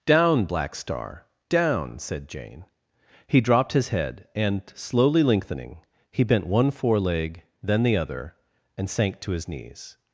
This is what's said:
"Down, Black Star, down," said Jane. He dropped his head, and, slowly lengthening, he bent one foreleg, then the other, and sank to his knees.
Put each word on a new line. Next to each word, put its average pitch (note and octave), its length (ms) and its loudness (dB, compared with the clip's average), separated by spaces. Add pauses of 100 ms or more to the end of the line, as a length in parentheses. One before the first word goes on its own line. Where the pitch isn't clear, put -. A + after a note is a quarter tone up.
"Down, D#3 380 4
Black D#2+ 280 -4
Star, - 540 -10 (200)
down," A#2+ 520 0
said C#2+ 280 -8
Jane. C2 380 -14 (640)
He C#3 120 6
dropped A#2+ 340 2
his C3+ 160 2
head, D2 440 -4
and, G2+ 280 0 (120)
slowly D3 500 2
lengthening, D#2+ 580 0 (280)
he - 140 0
bent G#2 240 2
one B2 240 2
foreleg, F2+ 720 -2 (180)
then G#2 220 2
the A2+ 140 4
other, C#2+ 380 -6 (420)
and F#2+ 120 -4
sank G2+ 300 -2
to G2+ 120 -6
his E2+ 160 -4
knees. B1+ 500 -14 (160)